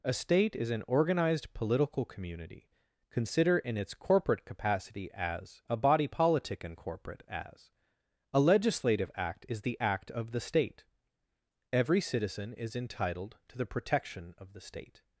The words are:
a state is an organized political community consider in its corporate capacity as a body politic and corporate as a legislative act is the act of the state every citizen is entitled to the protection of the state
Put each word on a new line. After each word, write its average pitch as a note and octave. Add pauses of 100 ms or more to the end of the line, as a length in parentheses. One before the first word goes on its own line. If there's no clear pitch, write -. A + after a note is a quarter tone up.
a B2+
state -
is A#2
an A2+
organized D#3+
political B2
community E2+ (420)
consider D#3+
in A#2
its -
corporate -
capacity G2+
as F2
a A#2+
body C#3+
politic E3
and E2+
corporate -
as - (640)
a C#3
legislative C#3+
act F2+
is A2
the B2
act G2+
of A2+
the A#2+
state - (880)
every B2+
citizen G#2
is A2+
entitled G2+ (100)
to -
the B2
protection F#2+
of G2
the F#2+
state - (160)